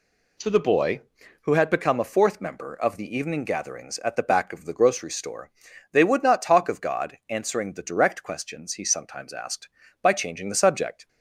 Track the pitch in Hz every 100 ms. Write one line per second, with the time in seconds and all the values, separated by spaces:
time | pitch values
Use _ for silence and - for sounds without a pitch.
0 | _ _ _ _ 214 202 143 90 73 113
1 | _ _ - _ - 151 160 170 156 127
2 | 113 185 208 - 175 131 135 - 117 107
3 | 104 123 147 160 113 82 69 62 65 -
4 | - - - 92 - 80 78 82 123 123
5 | 80 - - 58 64 _ - - _ 139
6 | 170 269 262 233 - 175 180 98 78 62
7 | 76 - _ 110 107 117 98 92 87 87
8 | 175 - - 82 - 78 85 - 92 -
9 | - 69 67 65 60 - - _ _ _
10 | 185 196 87 85 98 104 190 143 62 -
11 | _ _